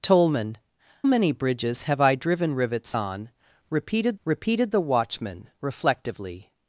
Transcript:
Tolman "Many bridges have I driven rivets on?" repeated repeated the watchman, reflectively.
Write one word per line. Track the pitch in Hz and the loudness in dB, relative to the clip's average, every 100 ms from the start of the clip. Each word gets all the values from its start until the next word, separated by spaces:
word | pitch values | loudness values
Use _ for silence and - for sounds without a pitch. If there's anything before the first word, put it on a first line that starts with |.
Tolman | - 185 170 139 107 113 _ _ _ _ | 6 4 6 2 -2 -8 _ _ _ _
"Many | 277 247 185 | 2 2 2
bridges | 123 131 127 120 120 | 0 -2 0 -2 -4
have | - 139 | -4 2
I | 135 | 4
driven | 135 165 175 165 | 2 -2 0 -2
rivets | 131 123 117 - | 0 -2 -2 -4
on?" | 117 101 95 110 _ _ _ _ | -4 -4 -6 -10 _ _ _ _
repeated | 156 - 220 226 202 | -4 -2 -2 -2 -4
repeated | - 151 - 226 240 | -4 -2 0 0 0
the | 208 | 0
watchman, | 156 123 113 - 110 90 104 _ | 2 0 0 -6 -8 -10 -16 _
reflectively. | 143 - 151 123 120 107 95 90 - _ | -8 -2 0 0 -4 -8 -10 -10 -18 _